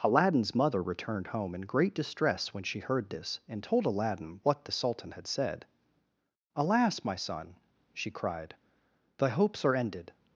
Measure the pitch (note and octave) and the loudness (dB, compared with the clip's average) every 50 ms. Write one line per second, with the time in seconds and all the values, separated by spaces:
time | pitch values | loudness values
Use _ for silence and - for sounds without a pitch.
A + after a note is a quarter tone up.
0 | - A2 A2+ C#3+ F3+ G3 E3 B2+ G#2+ - - A#2+ C#3 D3+ B2 F#2+ E2+ F2+ F2 - | 4 6 6 6 6 6 6 4 2 4 2 2 2 4 2 0 0 -2 -4 -6
1 | - - A2 G2 F2+ - - A2+ G2+ F2+ F2 F2+ F#2+ F#2+ - C3 E3+ G3 F#3+ - | -4 -4 -4 -4 -4 -4 -4 -4 -4 -4 -4 -6 -6 0 2 2 2 2 0 -4
2 | C#3+ - - - D#3 C#3+ G#2 - - - - G2+ F#2+ - - G#2+ - - C3 C3 | -6 -6 -2 0 0 2 2 0 -4 -8 -8 -8 -6 -6 -6 -6 -2 0 0 0
3 | G#2 F#2+ - D#2+ - - - - _ - A2+ G#2 - - A3+ B3 G#3+ C#3+ G2+ G2 | 0 -4 -8 -8 -8 -8 -10 -10 _ -8 -8 -8 -2 0 0 2 2 2 0 0
4 | A2 A2 G2+ E2+ D#2+ D#2+ E2+ G2 _ D3 C#3+ - _ - - - - B2 A#2 - | 0 0 -2 -4 -8 -12 -12 -2 _ 0 0 0 _ -8 -6 -2 -2 -2 -2 -2
5 | - - - - F2 - - - C3+ G2 D#2 - - _ _ _ _ _ _ _ | -8 -12 -12 -12 -8 -6 -4 -2 -2 -2 -4 -6 -12 _ _ _ _ _ _ _
6 | _ _ _ _ _ _ _ _ _ _ _ - D3 E3 G#3+ - B3 G#3+ - - | _ _ _ _ _ _ _ _ _ _ _ -2 2 2 4 4 4 4 2 0
7 | - A2 F#2+ F#2 - - F2 D#2 E2 E2 F2 _ _ _ _ _ _ _ _ - | -4 -4 -4 -4 -4 -6 -6 -6 -8 -12 -16 _ _ _ _ _ _ _ _ -8
8 | - G#2+ - - - G2 E2+ E2 D#2+ D#2 - _ _ _ _ _ _ _ _ _ | -8 -8 -6 -4 -4 -2 -2 -4 -8 -12 -16 _ _ _ _ _ _ _ _ _
9 | _ _ _ - C#3 C3 A2+ D3 G3+ G#3 G#3 - - C#3+ B2+ C3 B2 G#2+ F#2 F2+ | _ _ _ 2 2 2 4 4 2 2 2 2 2 2 4 4 0 0 -2 -6
10 | E2+ - - _ _ _ _ | -12 -14 -20 _ _ _ _